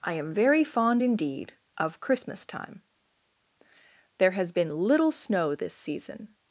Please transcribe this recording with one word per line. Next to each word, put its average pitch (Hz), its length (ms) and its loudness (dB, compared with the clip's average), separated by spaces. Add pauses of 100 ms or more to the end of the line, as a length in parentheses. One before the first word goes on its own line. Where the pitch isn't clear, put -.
I 175 100 -2
am 156 180 -6
very 269 320 4
fond 240 400 2
indeed 165 520 -2 (220)
of 160 240 -4
Christmas - 460 -2
time. - 360 -12 (1400)
There 185 140 4
has 185 220 -4
been 170 340 0
little 311 260 4
snow 170 440 0
this - 180 -6
season. - 560 -10 (220)